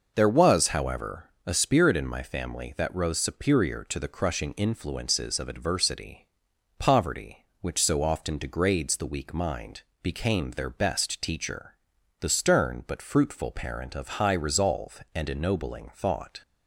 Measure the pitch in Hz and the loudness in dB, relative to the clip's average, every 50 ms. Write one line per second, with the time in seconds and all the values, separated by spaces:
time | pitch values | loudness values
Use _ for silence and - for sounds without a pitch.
0 | _ _ _ - 107 107 110 147 180 165 110 82 - - - 78 67 64 64 62 | _ _ _ 4 4 6 8 8 8 8 8 6 4 2 0 -2 -2 -2 -4 -4
1 | 58 52 50 85 - _ _ _ _ 90 90 - - _ 131 151 180 160 101 78 | -6 -8 -8 -10 -14 _ _ _ _ -4 -2 -2 0 _ 4 6 6 6 4 2
2 | 67 65 60 64 64 - - 67 62 62 60 62 62 60 - - 82 - - 90 | -2 -2 -6 -6 -8 -4 -4 -4 -4 -4 -6 -8 -10 -10 -4 -4 -4 -2 0 -2
3 | 87 82 80 - - - - _ - 143 147 131 95 67 57 58 - _ - 76 | -2 0 0 0 -2 -4 -4 _ 2 4 4 6 4 2 0 -6 -8 _ -6 -6
4 | 71 71 - - 98 90 - - - 73 65 - 101 113 113 - - 73 67 64 | -6 -8 -4 -2 -2 0 0 -2 -4 -6 -2 -2 0 0 0 -2 -6 -6 -6 -6
5 | 60 62 - - 60 60 - - 67 62 60 64 60 82 90 90 - - - - | -2 -2 -2 -2 -2 -4 -4 -4 -4 -6 -8 -4 -2 -2 0 0 0 0 -2 -4
6 | 50 - - - _ _ _ _ _ _ _ _ _ _ _ _ - 143 135 123 | -10 -16 -16 -20 _ _ _ _ _ _ _ _ _ _ _ _ 4 6 6 6
7 | 87 69 60 - 53 - - _ _ _ _ _ - 87 - - - - 80 71 | 4 2 -6 -8 -10 -14 -16 _ _ _ _ _ -6 -4 0 2 2 2 2 2
8 | 73 80 80 - _ - 78 71 - 69 - 82 87 98 98 85 73 - - - | 2 2 0 0 _ -6 -4 -4 -6 -6 0 2 4 4 4 2 0 -2 -4 -4
9 | 80 69 71 71 67 - - 80 87 82 67 58 53 53 - - _ _ _ _ | -4 -6 -6 -8 -8 -6 -4 -2 -2 -2 -2 -4 -8 -12 -16 -18 _ _ _ _
10 | - 90 82 - - 117 110 92 71 64 62 - 67 65 - _ 104 90 - - | -4 -4 -4 -2 0 0 0 0 -2 -4 -6 -6 -6 -6 -2 _ -2 0 0 0
11 | - - - _ - - 82 78 - - - - - - _ _ _ _ _ _ | -2 -4 -4 _ -4 -4 -4 -4 -4 -8 -8 -10 -12 -16 _ _ _ _ _ _
12 | _ _ _ _ - 80 - - - - 180 143 80 62 62 60 - - - - | _ _ _ _ -2 0 0 2 4 4 6 6 4 2 -2 -8 -8 -8 -10 -10
13 | - - - 143 143 - - - - 57 - - - 60 57 58 65 65 - 69 | -8 0 2 2 2 2 -4 -8 -8 -6 -6 -8 -8 -6 -8 -8 -8 -8 -10 -10
14 | - - - - 107 101 95 87 73 76 76 95 98 98 71 - 50 - - - | -10 -10 -4 0 2 2 2 2 0 0 2 2 2 2 2 0 -6 -12 -16 -20
15 | - _ _ 85 78 69 67 69 80 92 101 82 - 62 57 57 55 - - - | -20 _ _ -6 -4 -4 -4 -2 0 0 0 0 -2 -6 -8 -10 -14 -16 -12 -4
16 | - 98 78 - - - _ - _ _ _ _ _ | -2 -2 -2 -2 -6 -14 _ -20 _ _ _ _ _